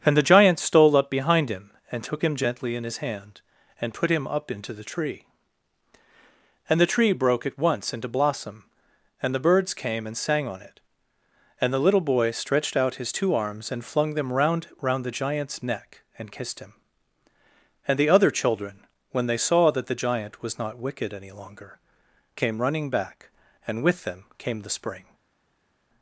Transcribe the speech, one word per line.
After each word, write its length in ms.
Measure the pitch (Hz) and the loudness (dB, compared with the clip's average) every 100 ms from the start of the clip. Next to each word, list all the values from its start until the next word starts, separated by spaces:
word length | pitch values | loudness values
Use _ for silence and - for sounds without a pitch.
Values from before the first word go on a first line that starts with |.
And 120 | - 147 | 4 2
the 60 | |
Giant 360 | 139 185 202 165 | 8 8 8 4
stole 360 | - 160 156 143 | 4 8 8 6
up 120 | 139 | 2
behind 400 | 135 139 170 135 | -2 2 0 0
him 200 | 95 101 _ _ | -6 -8 _ _
and 120 | 120 | -8
took 200 | - 151 | -6 -2
him 120 | 160 | -2
gently 400 | 139 123 123 120 | 0 -4 -2 -6
in 80 | 120 | -6
his 140 | 117 - | -6 -6
hand, 440 | 139 104 104 - _ _ _ _ | -6 -6 -12 -20 _ _ _ _
and 140 | 120 | -6
put 160 | - 165 | -2 0
him 160 | 165 | 0
up 240 | 135 147 - | 0 -4 -4
into 220 | 107 104 | -10 -8
the 120 | 107 | -12
tree. 420 | 107 - 151 98 _ _ _ _ _ _ _ _ _ _ - _ _ _ - | -8 -6 -6 -6 _ _ _ _ _ _ _ _ _ _ -20 _ _ _ -2
And 100 | 160 | 2
the 60 | |
tree 260 | 170 - 226 | 4 4 2
broke 340 | 139 127 120 | 2 2 2
at 140 | 139 - | -2 -2
once 340 | 165 117 - | 0 0 -4
into 140 | 117 117 | -8 -4
blossom, 560 | 127 147 139 - 107 _ _ _ _ _ _ | 0 0 0 -12 -16 _ _ _ _ _ _
and 140 | 135 | -4
the 40 | 131 | 0
birds 340 | 151 185 185 | 4 4 2
came 340 | - 127 113 110 | -6 -4 -4 -6
and 80 | |
sang 320 | 113 - 151 131 | -6 -2 -2 -2
on 140 | 95 | -8
it, 180 | 101 _ _ _ _ _ _ _ _ _ | -14 _ _ _ _ _ _ _ _ _
and 140 | 127 | -2
the 80 | 135 | 2
little 200 | 156 196 | 2 2
boy 300 | 151 127 117 | 2 2 2
stretched 460 | 113 - 143 151 143 | -2 -2 0 0 -2
out 180 | 131 | -2
his 160 | - 120 | -4 -8
two 240 | - 190 | -4 0
arms 380 | 131 104 104 107 | 0 -2 -8 -8
and 120 | 120 | -8
flung 300 | - 151 156 | -2 -2 0
them 180 | 151 135 | -2 -2
round 360 | 127 151 165 - - | 0 2 0 -6 -6
round 240 | 131 131 | -4 -2
the 140 | 123 113 | -4 -6
Giant's 460 | 139 147 139 - | -4 -4 -6 -8
neck 380 | 123 110 - - _ - | -6 -6 -8 -20 _ -16
and 140 | 107 | -14
kissed 280 | - - - | -10 -10 -10
him. 140 | 98 _ _ _ _ _ _ _ _ _ _ _ - | -16 _ _ _ _ _ _ _ _ _ _ _ -2
And 100 | 139 | 0
the 120 | 147 | 6
other 200 | 190 185 | 6 6
children 560 | - 131 107 101 101 _ _ _ | 2 0 0 -6 -12 _ _ _
when 140 | 127 120 | -4 -2
they 120 | 117 | -2
saw 340 | - 170 165 | 2 4 4
that 160 | 135 127 | 2 -4
the 80 | 123 | -2
Giant 480 | 123 120 107 - | -2 -2 -6 -10
was 160 | 117 - | -10 -6
not 180 | 110 120 | -6 -6
wicked 340 | 127 - 107 | -10 -6 -8
any 200 | 98 95 | -8 -14
longer, 480 | 98 98 101 98 - _ _ _ _ _ - | -16 -16 -18 -20 -20 _ _ _ _ _ -4
came 260 | 120 110 | -2 0
running 300 | 127 156 143 | -2 -2 -2
back, 380 | 123 92 - - _ _ _ - | -4 -4 -12 -20 _ _ _ -8
and 160 | 110 | 0
with 220 | 151 180 | 0 0
them 220 | - 92 _ - | -6 -10 _ -10
came 240 | - 113 | -8 -6
the 80 | 104 | -8
Spring. 400 | - 110 98 _ _ _ _ _ _ _ _ _ _ | -8 -8 -12 _ _ _ _ _ _ _ _ _ _